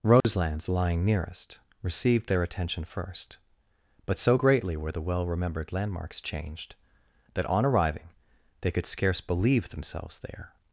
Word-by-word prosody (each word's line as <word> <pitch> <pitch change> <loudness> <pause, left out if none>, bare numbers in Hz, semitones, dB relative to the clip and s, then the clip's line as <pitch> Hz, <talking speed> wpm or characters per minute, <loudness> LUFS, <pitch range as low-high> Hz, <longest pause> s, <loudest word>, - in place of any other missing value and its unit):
Roselands 100 -10 +5
lying 90 -1 0
nearest, 105 -5 -2 0.2
received 115 +5 +3
their 95 -2 +2
attention 85 -1 -3
first, 90 +2 -8 0.7
but - - 0
so 120 - +6
greatly 130 -10 +4
were 80 +1 -5
the 85 - -5
well 90 +1 -2
remembered 85 -2 -4
landmarks 95 -2 -4
changed, 75 +1 -8 0.6
that - - -1
on 105 +6 +2
arriving, 85 - +2 0.5
they - - 0
could - - -2
scarce 95 -3 +3
believe 115 +8 +1
themselves - - -5
there. - - -14
90 Hz, 140 wpm, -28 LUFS, 85-105 Hz, 0.7 s, so